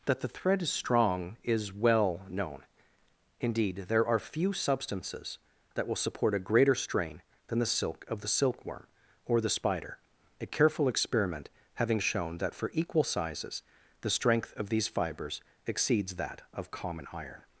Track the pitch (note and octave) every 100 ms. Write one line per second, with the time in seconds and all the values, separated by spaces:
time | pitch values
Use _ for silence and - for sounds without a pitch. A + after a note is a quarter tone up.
0 | - C3 B2 - F3+ G3 F3 - - A#2+
1 | G#2+ F#2 F2+ A2+ - A2+ G#2 F#2+ A#2 A2+
2 | G2+ F2 F#2+ F#2 E2 C2+ - _ _ _
3 | _ _ _ _ A#2+ A2+ G#2 F2+ F#2 A2+
4 | A2 A2+ - D#3 F#3 F#3+ - C3+ - G2
5 | - C#2+ - - _ _ _ - G#2+ A2
6 | A2+ - A2+ G2 F#2+ A2+ C3+ B2 - G#2+
7 | E2 D2+ _ _ - A#2 A2+ - F2+ -
8 | - G#2+ G#2+ - C3 - F#2 C#2+ - _
9 | _ _ - A#2 G#2+ - G#2+ F#2 - -
10 | _ _ _ _ A2+ - D3+ - C3+ -
11 | - A#2+ F#2+ D#2 C#2+ _ _ - A2+ A2+
12 | - G#2 E2 E2+ F#2 - A2 - E3+ E3
13 | - G2 E2 D2+ - - _ _ _ _
14 | A2+ - B2 A#2 - - G2+ A2 - -
15 | E2 D#2 D2 - _ _ - A2 - G#2+
16 | F#2 F2 D2 - - - F2+ - F#2 E2
17 | - E2+ C#2+ - - _